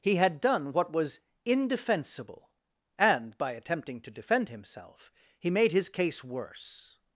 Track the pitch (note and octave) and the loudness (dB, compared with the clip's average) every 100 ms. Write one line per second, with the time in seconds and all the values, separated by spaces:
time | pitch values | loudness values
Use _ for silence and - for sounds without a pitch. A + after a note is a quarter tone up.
0 | F#3+ F#3 F#3 D3+ B3 A3+ C#3+ C#3+ E3+ D#3+ | 4 4 4 4 2 2 2 0 0 0
1 | D3+ - _ _ - C4 C4+ B3+ - F#3+ | -2 -4 _ _ 0 0 0 -2 0 0
2 | C#3 - A2+ - _ _ _ _ _ - | 0 -4 -6 -18 _ _ _ _ _ 2
3 | G#3+ C#3 A2+ - C3+ A#2 - E3 C#3 A#2+ | 4 4 -2 -6 -6 -6 -4 -4 -4 -12
4 | - A2 - B3 F#3 A2+ G2+ - E2+ - | -12 -16 0 0 0 -10 -10 -12 -12 -20
5 | - _ _ _ E3+ F#3 A3+ F3+ - - | -20 _ _ _ 0 4 4 4 0 0
6 | F3 - B2+ B2 G#2+ - - - - - | 0 -2 -6 -8 -8 -10 -8 -8 -10 -18
7 | _ | _